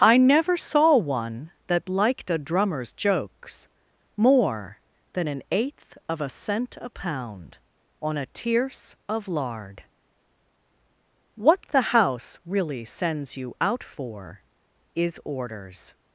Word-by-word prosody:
I 230 +2 +10
never 305 +8 +6
saw 310 -2 +6
one 135 - -3 0.2
that 175 +1 +1
liked 200 +2 +1
a 165 - +1
drummer's 160 - -1
jokes 340 - -2 0.5
more 210 - +3 0.3
than 175 -3 -1
an 140 -2 -5
eighth 255 +8 -2
of 165 0 -2
a 150 - -2
cent 210 - -2
a 245 - -8
pound 120 - -7 0.4
on 155 0 -2
a 140 - -3
tierce 235 - -1
of 215 -1 -3
lard. 120 - -5 1.5
What 315 - +4
the 270 -4 +3
house 175 - +3
really 170 -10 -2
sends 145 +3 -2
you 130 -2 -7
out 240 - +1
for 105 - -11 0.5
is 170 0 -1
orders. 110 - -7
170 Hz, 125 wpm, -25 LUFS, -, 1.5 s, I